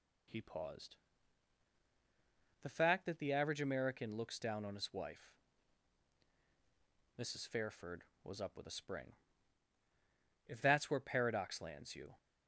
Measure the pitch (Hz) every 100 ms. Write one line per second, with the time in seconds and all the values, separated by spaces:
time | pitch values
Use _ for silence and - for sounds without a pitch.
0 | _ _ - 113 - - 78 73 - -
1 | _ _ _ _ _ _ _ _ _ _
2 | _ _ _ _ _ _ 139 - 165 185
3 | - 160 147 139 147 147 143 131 131 131
4 | 117 107 117 - 117 107 101 101 - 98
5 | 78 82 - - _ _ _ _ _ _
6 | _ _ _ _ _ _ _ _ _ _
7 | _ - 120 - - 117 107 - 87 87
8 | - _ - 101 95 - 82 - - 90
9 | 64 - _ _ _ _ _ _ _ _
10 | _ _ _ _ - 123 139 147 - 139
11 | - 127 120 107 90 - 82 73 - -
12 | 69 - _ _